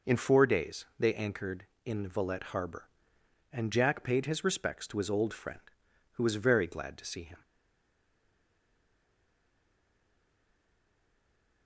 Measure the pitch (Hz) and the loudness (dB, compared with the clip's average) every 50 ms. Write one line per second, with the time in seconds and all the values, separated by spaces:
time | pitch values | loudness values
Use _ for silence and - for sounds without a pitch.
0 | _ - 123 117 - - 135 135 139 123 113 87 73 80 87 - - _ _ - | _ 2 2 2 6 6 8 8 8 8 6 0 0 -2 -8 -14 -16 _ _ 0
1 | 117 113 107 110 107 104 98 - 104 95 92 92 98 _ _ _ _ 123 110 104 | 2 2 2 0 -4 -6 -6 -6 -6 -8 -8 -8 -12 _ _ _ _ -6 -4 -4
2 | 101 92 - 110 98 92 92 92 - - - 98 90 85 - - - _ _ _ | -6 -4 -2 -2 -2 0 -2 -4 -6 -4 -4 -4 -4 -4 -8 -12 -16 _ _ _
3 | _ _ _ _ _ _ _ _ _ _ - 123 113 110 104 117 123 139 151 - | _ _ _ _ _ _ _ _ _ _ -6 -4 -4 0 2 2 2 2 0 -2
4 | - - 123 131 131 143 156 156 - 190 185 - - 82 - - - - - 104 | -2 0 0 0 0 -2 -6 -2 -2 -2 -2 -2 -4 -6 -6 -6 -12 -6 -4 -2
5 | 95 95 101 104 113 107 - - - - - - _ - _ _ _ _ _ _ | -2 0 0 0 0 -2 -2 -8 -10 -10 -10 -12 _ -20 _ _ _ _ _ _
6 | _ _ _ - 120 117 107 107 101 131 123 110 90 80 - 80 71 69 71 - | _ _ _ 0 0 0 0 2 4 4 6 6 4 0 -4 -8 -10 -10 -12 -12
7 | - - - - 82 82 87 - _ _ _ _ _ _ _ _ _ _ _ _ | -12 -10 -10 -10 -12 -14 -18 -20 _ _ _ _ _ _ _ _ _ _ _ _
8 | _ _ _ _ _ _ _ _ _ _ _ _ _ _ _ _ _ _ _ _ | _ _ _ _ _ _ _ _ _ _ _ _ _ _ _ _ _ _ _ _
9 | _ _ _ _ _ _ _ _ _ _ _ _ _ _ _ _ _ _ _ _ | _ _ _ _ _ _ _ _ _ _ _ _ _ _ _ _ _ _ _ _
10 | _ _ _ _ _ _ _ _ _ _ _ _ _ _ _ _ _ _ _ _ | _ _ _ _ _ _ _ _ _ _ _ _ _ _ _ _ _ _ _ _
11 | _ _ _ _ _ _ _ _ _ _ _ _ _ | _ _ _ _ _ _ _ _ _ _ _ _ _